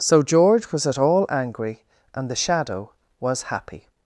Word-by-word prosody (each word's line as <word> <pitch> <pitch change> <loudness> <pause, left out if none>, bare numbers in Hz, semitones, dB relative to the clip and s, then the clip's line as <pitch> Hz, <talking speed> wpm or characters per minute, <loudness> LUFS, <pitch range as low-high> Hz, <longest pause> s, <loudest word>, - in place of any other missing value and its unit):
So 160 -2 +5
George 185 - +4
was 155 -1 -1
at 135 -1 -1
all 165 +9 +3
angry, 115 -5 -5 0.3
and 130 -1 -7
the 125 - -6
Shadow 120 - -2 0.3
was 125 +1 -4
happy. - - -9
135 Hz, 165 wpm, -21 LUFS, 125-165 Hz, 0.3 s, So